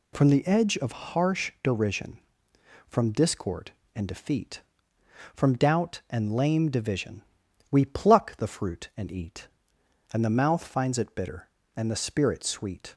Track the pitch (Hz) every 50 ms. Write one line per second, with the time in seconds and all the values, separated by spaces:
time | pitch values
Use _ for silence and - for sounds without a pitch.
0 | _ _ - - 143 143 143 139 - 180 196 220 226 208 - - 139 123 - -
1 | - - - 165 180 185 190 - - - _ _ - 135 123 107 110 104 98 -
2 | - - 120 - _ _ _ _ _ _ _ _ _ _ - - _ _ - 127
3 | 117 113 107 - 151 170 - - - 104 87 82 - - _ _ _ _ _ 107
4 | 101 92 - - - - 151 110 90 _ - - _ _ _ _ _ _ _ _
5 | _ _ _ - - - _ - 143 135 127 117 143 143 160 170 175 - - -
6 | _ _ - 117 107 104 107 120 139 151 156 160 165 151 131 123 110 110 98 92
7 | - - - - _ _ _ _ _ _ _ _ _ _ - 139 135 - _ -
8 | - 196 226 202 - - - - 117 104 - - 107 92 85 - - - _ -
9 | 101 85 92 92 85 82 _ - - _ _ _ _ _ _ _ _ _ _ _
10 | _ _ - 113 113 110 110 123 139 151 165 170 - - - 139 131 131 123 123
11 | 107 - _ - 92 82 76 - - _ _ _ _ _ _ 110 113 113 110 -
12 | - - _ 151 143 120 82 - - - - - 110 101 87 - - - -